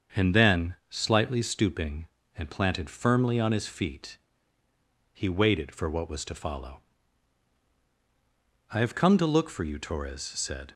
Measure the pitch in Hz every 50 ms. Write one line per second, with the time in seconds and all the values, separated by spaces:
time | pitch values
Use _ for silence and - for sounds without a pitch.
0 | _ _ - 101 95 92 90 110 113 107 92 87 85 90 - _ _ _ - -
1 | - - 113 107 113 127 127 120 113 - - - 117 92 - - 82 76 76 78
2 | 80 _ _ _ _ _ _ - 82 73 - - 101 92 90 90 78 - - -
3 | - 120 123 123 127 120 120 117 110 110 113 104 - - - - 101 78 67 -
4 | - - - _ _ _ _ _ _ _ _ _ _ _ _ _ _ _ _ _
5 | _ _ _ - 107 95 87 92 107 110 101 82 73 67 - - 85 78 78 82
6 | 82 - 78 73 - - - - - 80 71 69 64 67 71 - _ _ _ _
7 | _ _ _ _ _ _ _ _ _ _ _ _ _ _ _ _ _ _ _ _
8 | _ _ _ _ _ _ _ _ _ _ _ _ _ _ - 107 120 117 - -
9 | 170 180 202 185 170 156 147 160 156 - - - 90 76 73 71 - - 87 76
10 | 69 69 69 69 - - - - - - 71 67 69 - -